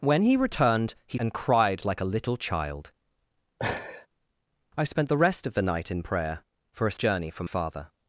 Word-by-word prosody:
When 145 +5 +4
he 250 +4 +6
returned 115 - +3
he 125 - -5
and 115 -2 -2
cried 100 -4 +3
like 95 -1 -1
a 95 0 -2
little 120 +2 -1
child. 75 -10 -4 1.9
I 155 - +2
spent 150 -1 0
the 150 - +3
rest 175 +4 +4
of - - -5
the 100 -2 +1
night 85 -2 -2
in 90 -1 -4
prayer 80 -2 -4 0.3
for 115 - -2
a 105 - -1
journey 95 -9 0
for 90 - -8
father. 80 -4 -5
105 Hz, 180 wpm, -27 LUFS, 85-130 Hz, 1.9 s, he